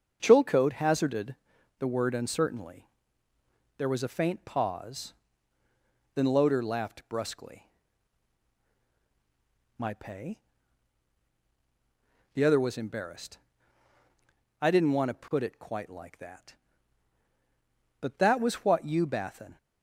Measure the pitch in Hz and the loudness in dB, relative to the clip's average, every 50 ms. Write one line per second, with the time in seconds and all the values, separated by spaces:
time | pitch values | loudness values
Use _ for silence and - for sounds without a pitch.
0 | _ _ _ _ - - 233 277 277 - - 135 131 147 - - 156 156 160 151 | _ _ _ _ 6 8 8 8 8 4 2 2 2 2 -2 0 2 2 2 2
1 | 165 143 123 107 104 127 131 _ _ _ _ _ _ _ _ _ 135 127 123 127 | 0 -4 -4 -6 -8 -10 -12 _ _ _ _ _ _ _ _ _ -6 -4 -2 0
2 | 123 127 123 120 120 117 - - 160 - - 117 90 82 90 - - _ _ _ | 0 0 0 -2 -4 -4 0 -2 -2 -2 -2 -10 -14 -16 -18 -20 -20 _ _ _
3 | _ _ _ _ _ _ _ _ _ _ _ _ _ _ _ - 143 135 135 123 | _ _ _ _ _ _ _ _ _ _ _ _ _ _ _ -4 -2 -2 0 -2
4 | 131 120 - - 165 170 180 - _ - - 139 117 98 90 85 82 110 135 - | -2 -4 -2 0 0 0 0 -4 _ -4 -2 0 0 0 -2 -6 -12 -12 -14 -14
5 | - - _ _ _ _ _ _ _ _ _ _ _ _ _ _ _ _ _ _ | -14 -16 _ _ _ _ _ _ _ _ _ _ _ _ _ _ _ _ _ _
6 | _ _ _ 143 135 131 131 139 147 147 139 127 120 110 113 117 110 101 - - | _ _ _ 0 2 4 4 4 4 4 2 0 -2 -2 -4 -4 -4 -6 -10 -18
7 | _ _ 113 113 107 - - - - - - - _ _ _ _ _ _ _ _ | _ _ -6 -6 -6 -6 -10 -14 -16 -20 -20 -20 _ _ _ _ _ _ _ _
8 | _ _ _ _ _ _ _ _ _ _ _ _ _ _ _ _ _ _ _ _ | _ _ _ _ _ _ _ _ _ _ _ _ _ _ _ _ _ _ _ _
9 | _ _ _ _ _ _ _ _ _ _ _ _ _ _ _ - 120 110 104 _ | _ _ _ _ _ _ _ _ _ _ _ _ _ _ _ -8 -8 -8 -8 _
10 | - - 98 92 113 170 220 _ _ _ _ _ _ _ _ _ _ _ _ _ | -14 -16 -14 -12 -12 -12 -12 _ _ _ _ _ _ _ _ _ _ _ _ _
11 | _ _ _ _ _ _ _ _ _ _ _ _ _ _ _ _ _ _ _ _ | _ _ _ _ _ _ _ _ _ _ _ _ _ _ _ _ _ _ _ _
12 | _ _ _ _ _ _ _ 135 143 151 156 135 127 123 113 123 113 104 - 110 | _ _ _ _ _ _ _ 2 4 4 6 4 2 0 -2 -6 -8 -6 -8 -8
13 | 92 85 85 - - - - _ _ _ _ _ _ _ _ _ _ _ _ _ | -10 -10 -14 -16 -18 -20 -20 _ _ _ _ _ _ _ _ _ _ _ _ _
14 | _ _ _ _ _ _ _ _ _ _ _ _ 147 160 180 180 165 147 139 139 | _ _ _ _ _ _ _ _ _ _ _ _ 0 4 4 4 4 4 2 2
15 | 135 123 113 _ - - - 139 123 104 _ _ - - 113 107 101 - 92 87 | 0 -2 -4 _ -8 -4 -4 -4 -4 -4 _ _ -14 -10 -10 -10 -10 -12 -16 -16
16 | 85 90 - _ 90 87 92 92 _ - - _ _ _ _ _ _ _ _ _ | -16 -18 -18 _ -18 -18 -18 -20 _ -20 -20 _ _ _ _ _ _ _ _ _
17 | _ _ _ _ _ _ _ _ _ _ _ _ _ _ _ _ _ _ _ _ | _ _ _ _ _ _ _ _ _ _ _ _ _ _ _ _ _ _ _ _
18 | - 135 _ - 185 208 247 254 226 240 - - - 208 175 - - 151 151 170 | -8 -8 _ 2 4 4 4 4 0 -2 -2 0 2 2 2 2 2 -2 0 0
19 | 170 147 123 110 95 90 - - 107 92 82 _ _ _ _ _ | 0 0 -2 -4 -6 -6 -10 -14 -20 -20 -20 _ _ _ _ _